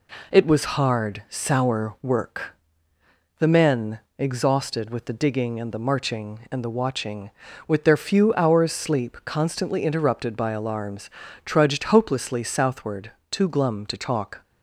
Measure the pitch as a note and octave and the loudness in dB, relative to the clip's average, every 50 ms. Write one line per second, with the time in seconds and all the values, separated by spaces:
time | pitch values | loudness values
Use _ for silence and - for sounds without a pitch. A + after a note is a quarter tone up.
0 | _ _ - - - - - F#3+ - E3 D#3 D3 - - - D3 C#3 C3 B2 A#2 | _ _ -20 -20 -12 4 4 6 6 6 2 2 2 -2 -2 0 2 2 2 2
1 | A2 G#2+ F#2+ G2+ - _ - - - - D3 C3 B2+ B2+ A#2 A2 A2 A2 - _ | 0 -4 -6 -10 -16 _ -10 -8 -2 0 2 2 2 2 0 0 -2 -4 -8 _
2 | - B2+ B2+ A2+ - _ _ - - - _ _ _ _ _ _ _ _ _ _ | -2 0 0 0 -2 _ _ -12 -12 -12 _ _ _ _ _ _ _ _ _ _
3 | _ _ _ _ _ _ _ _ D#3+ D#3 E3 E3 E3 D3+ C3 A#2 A2 G#2+ G#2+ A2 | _ _ _ _ _ _ _ _ 2 6 6 6 6 6 4 2 -2 -6 -8 -10
4 | _ _ _ - C3+ C#3 B2+ A#2+ - C#3 C3+ C3+ C3+ - - A2+ A2 A2 A#2 A#2 | _ _ _ -4 -4 -4 -2 0 2 2 2 2 -2 -4 -6 -6 -6 -6 -8 -8
5 | _ - A#2 A2 D3+ D3 A#2 C3 B2 A#2 A#2 A2+ A#2 A#2 A2 A2 A#2 C3 C#3 C3 | _ -8 -4 -2 -2 0 0 0 -2 -2 -4 -6 -6 -6 -6 -4 -2 -2 -2 -2
6 | - - A#2+ A2 G#2+ G#2 G#2+ A2 A#2 - - C3 A#2 A#2 A2+ B2 B2+ C3 C3 - | -2 -6 -8 -8 -8 -12 -14 -16 -12 -8 -8 -6 -6 -6 -4 -4 -4 -4 -4 -6
7 | - A2 G#2 G#2 G2 G#2 _ _ - - - - - - D#3+ D3+ - E3 D3+ - | -8 -8 -10 -10 -12 -16 _ _ -20 -20 -20 -18 -2 -2 -2 2 6 4 4 4
8 | - - G3 G3+ G#3 A3 - - F3 D#3+ E3 E3 E3 D#3+ - - - - D#3 C3 | 2 2 4 4 4 4 4 2 4 4 4 4 4 2 -2 -6 -4 -2 -2 -2
9 | B2 A#2 - - _ - - D3+ D#3 E3 - - F#3+ E3 - F#3 - D#3+ D3 E3 | -2 -6 -12 -14 _ -6 -2 -2 -2 -2 -2 -4 -4 -4 -2 -2 -2 -2 0 2
10 | D#3 C3+ A#2 - - A#2+ G#2+ G#2 A#2 A2 A2 G#2+ G#2+ A2 A2 G#2+ G#2 G2+ G2+ G2 | 2 0 0 0 -4 -6 -4 -4 -4 -4 -4 -4 -4 -4 -4 -4 -6 -6 -8 -10
11 | - - - - - - - - _ - - D#3+ D3+ C#3+ C#3+ C#3 - - - A3 | -14 -18 -20 -20 -20 -20 -20 -16 _ 0 2 4 4 4 2 -2 0 6 6 4
12 | A3 - C#3 B2 - - C3 A#2+ A2+ - - - C3+ C3 B2 - - G#2+ G2+ G2 | 6 4 -4 -4 -4 -4 -6 -6 -6 -4 0 0 0 0 0 -4 -8 -8 -8 -8
13 | G2 - _ _ _ _ - - G3 F3 D3+ C#3+ C3+ B2+ A2 G2+ G#2 - - - | -10 -14 _ _ _ _ -2 0 0 0 2 0 0 0 -2 -4 -6 -8 -10 -8
14 | - - B2+ A2 G2 _ - - _ _ _ _ | -4 -2 -2 -2 -2 _ -12 -20 _ _ _ _